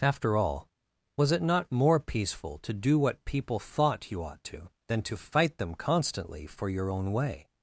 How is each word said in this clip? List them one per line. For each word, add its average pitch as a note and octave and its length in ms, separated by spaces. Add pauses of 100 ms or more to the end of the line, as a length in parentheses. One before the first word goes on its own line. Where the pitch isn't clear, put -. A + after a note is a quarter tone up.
After C#3 340
all, E2+ 320 (480)
was C#3+ 160
it E3+ 120
not E3+ 280
more D3 280
peaceful F#2 640
to - 100
do A#2+ 240
what C#3+ 260
people C3 360
thought - 500
you F2+ 140
ought D2+ 220
to, D#2+ 240 (180)
than A2+ 160
to - 120
fight D#3 440
them E2+ 160
constantly E2+ 720
for - 220
your F#2+ 200
own F#2+ 240
way? G#2+ 380 (140)